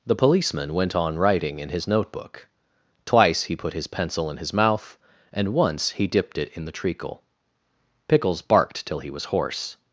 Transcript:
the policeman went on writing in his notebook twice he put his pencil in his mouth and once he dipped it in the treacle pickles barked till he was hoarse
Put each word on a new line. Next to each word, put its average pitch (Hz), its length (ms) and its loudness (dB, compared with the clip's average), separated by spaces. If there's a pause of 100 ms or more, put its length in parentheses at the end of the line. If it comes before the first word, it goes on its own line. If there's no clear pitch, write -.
the 113 100 2
policeman 113 580 2
went 90 220 0
on 80 240 0
writing 82 400 2
in 73 100 -10
his 87 180 -4
notebook - 600 -4 (580)
twice 101 380 6
he 87 120 -4
put 82 180 -6
his 80 140 -6
pencil 82 420 -4
in 71 80 -8
his 85 160 -10
mouth 107 440 0 (340)
and 101 220 -2
once 113 380 0
he 101 160 -2
dipped 92 300 0
it 76 160 -4
in 82 120 -8
the 80 60 -8
treacle - 520 -6 (840)
pickles 92 340 2
barked - 460 2
till 76 140 -6
he 71 120 -10
was 71 140 -10
hoarse - 520 -4 (160)